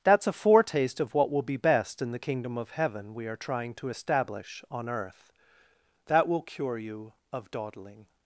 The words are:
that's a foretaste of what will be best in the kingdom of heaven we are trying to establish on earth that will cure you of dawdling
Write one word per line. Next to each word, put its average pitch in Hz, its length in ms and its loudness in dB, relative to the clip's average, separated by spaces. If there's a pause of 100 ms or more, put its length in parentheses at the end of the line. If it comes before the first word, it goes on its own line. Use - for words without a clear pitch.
that's 202 220 6
a 190 80 2
foretaste 214 640 4
of 135 140 -2
what 143 180 2
will 143 120 0
be 135 140 -4
best 123 440 2
in 120 100 -4
the 120 80 -6
kingdom 123 400 -4
of 117 120 -8
heaven 107 440 -4
we 113 140 -8
are 113 80 -6
trying 120 400 -6
to 131 140 -8
establish 120 800 -4
on 120 180 -6
earth 104 360 -6 (800)
that 160 220 4
will 170 140 0
cure 127 360 -6
you 110 340 -12 (200)
of 120 180 -10
dawdling 107 560 -10 (180)